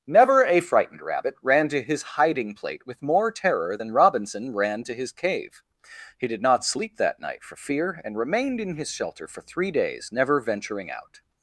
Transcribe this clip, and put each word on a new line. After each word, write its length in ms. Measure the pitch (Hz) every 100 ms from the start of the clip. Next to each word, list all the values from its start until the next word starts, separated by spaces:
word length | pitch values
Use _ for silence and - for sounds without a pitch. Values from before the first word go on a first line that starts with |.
| -
Never 360 | 185 254 269
a 180 | 254 175
frightened 400 | - 113 - -
rabbit 340 | 76 71 139 -
ran 260 | 131 139 156
to 120 | 143
his 200 | 113 147
hiding 540 | - - 160 135 104
plate 320 | 101 73 76 127
with 140 | 123
more 300 | 143 175 220
terror 460 | 214 185 113 85
than 160 | 104 113
Robinson 640 | 117 180 120 104 101 131
ran 280 | 104 104 107
to 100 | 117
his 160 | 120 127
cave. 500 | - 175 143 - - _ _ - - - _
He 80 | 120
did 140 | 110
not 240 | 127 123
sleep 320 | - - 220 -
that 220 | 92 -
night 240 | 73 64
for 140 | - 82
fear 440 | - 143 180 165
and 120 | 107 107
remained 440 | 123 214 277 247
in 160 | 196 156
his 140 | 143
shelter 360 | - 92 - 80
for 140 | -
three 300 | - - 190
days, 400 | 143 82 62 -
never 280 | 117 131 143
venturing 500 | 117 104 - 104 87
out. 300 | 60 - - _ _